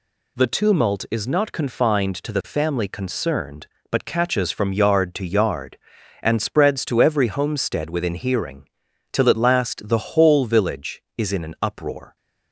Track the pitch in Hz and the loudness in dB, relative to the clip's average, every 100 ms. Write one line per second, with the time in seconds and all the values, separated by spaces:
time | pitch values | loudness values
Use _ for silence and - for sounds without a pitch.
0 | _ _ _ - 127 - 208 180 110 101 | _ _ _ 0 0 2 2 4 2 0
1 | - 110 107 165 214 - 143 - 120 104 | -4 -6 -2 -2 -2 -4 -6 0 2 2
2 | 98 90 - 101 - 147 156 135 101 - | 0 -4 -4 -4 -2 -2 -2 -2 -4 -4
3 | 95 - 175 131 71 73 - _ _ 113 | -8 -4 -2 -2 -4 -12 -16 _ _ -6
4 | - 170 175 104 90 - 98 98 104 98 | -4 -4 -2 -2 -2 -2 -2 2 2 2
5 | 92 - 92 98 110 78 67 - _ - | 0 -4 -2 0 0 -2 -8 -18 _ -20
6 | - - - 113 - - 143 139 - 117 | -20 -6 -2 -2 0 4 4 2 -2 4
7 | 143 151 120 113 147 147 - 87 78 85 | 4 4 0 0 -2 -2 -4 -4 -4 -2
8 | 85 85 127 123 76 69 - _ _ _ | -2 -2 -2 -2 -4 -12 -20 _ _ _
9 | _ - 123 110 123 127 123 - 104 110 | _ 2 4 4 4 2 0 -8 -2 -2
10 | - - 160 147 117 113 90 69 - - | 0 4 6 4 4 2 2 -6 -10 -14
11 | _ - 101 95 80 - 107 - 78 67 | _ -6 -4 -4 -6 -4 -6 -4 -8 -8
12 | - _ _ _ _ | -14 _ _ _ _